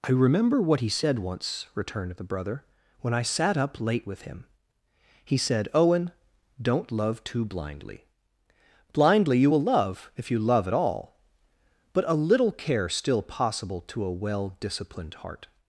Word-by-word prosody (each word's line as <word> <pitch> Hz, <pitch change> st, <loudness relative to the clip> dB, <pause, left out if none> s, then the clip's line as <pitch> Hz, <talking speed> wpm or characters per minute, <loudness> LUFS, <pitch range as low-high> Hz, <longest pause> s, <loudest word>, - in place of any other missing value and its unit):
'I -, -, -2 dB
remember 185 Hz, -, +4 dB
what 160 Hz, -7 st, +3 dB
he 120 Hz, -4 st, -3 dB
said 135 Hz, +4 st, +1 dB
once,' 90 Hz, -2 st, -5 dB
returned 90 Hz, -1 st, -6 dB
the 90 Hz, -, -13 dB
brother, 95 Hz, +8 st, -6 dB, 0.4 s
'when 120 Hz, -2 st, -2 dB
I 120 Hz, 0 st, +1 dB
sat 150 Hz, -, +1 dB
up 135 Hz, -2 st, -2 dB
late 115 Hz, -1 st, -2 dB
with 100 Hz, -, -10 dB
him. -, -, -15 dB, 0.8 s
He 135 Hz, -, 0 dB
said, 120 Hz, -5 st, 0 dB
"Owen, 175 Hz, +2 st, +4 dB, 0.5 s
don't 120 Hz, +1 st, 0 dB
love 110 Hz, 0 st, -2 dB
too 120 Hz, -2 st, -3 dB
blindly: 75 Hz, -8 st, -11 dB, 0.9 s
blindly 150 Hz, -3 st, +5 dB
you 140 Hz, +3 st, +7 dB
will 155 Hz, -1 st, +5 dB
love 95 Hz, -8 st, 0 dB
if 125 Hz, -1 st, -10 dB
you 120 Hz, -, +1 dB
love 110 Hz, -2 st, +3 dB
at -, -, -1 dB
all, -, -, -1 dB, 0.8 s
but 185 Hz, -, +2 dB
a 165 Hz, -, +3 dB
little 210 Hz, +10 st, +4 dB
care 115 Hz, -, -2 dB
still -, -, 0 dB
possible 90 Hz, -2 st, -4 dB
to 105 Hz, +5 st, -7 dB
a 95 Hz, -, -3 dB
well 100 Hz, +1 st, -5 dB
disciplined 90 Hz, -5 st, -8 dB
heart. -, -, -14 dB
120 Hz, 165 wpm, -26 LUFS, 100-150 Hz, 0.9 s, you